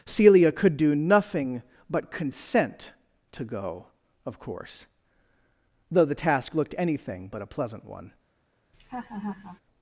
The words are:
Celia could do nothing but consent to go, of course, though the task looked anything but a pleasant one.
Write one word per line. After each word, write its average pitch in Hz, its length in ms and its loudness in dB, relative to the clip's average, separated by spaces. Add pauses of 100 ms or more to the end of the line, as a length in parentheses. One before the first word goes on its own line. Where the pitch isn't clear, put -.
Celia 190 460 8
could 156 260 2
do 147 180 2
nothing 151 680 0 (280)
but - 220 -4
consent - 800 -4 (420)
to - 100 -12
go, 98 440 -8 (380)
of 127 140 -12
course, - 460 -14 (1040)
though 165 160 4
the 143 100 -4
task 147 400 -2
looked 151 220 -2
anything 131 500 -6
but 107 140 -12
a 101 60 -12
pleasant 113 380 -10
one. 98 280 -18 (1700)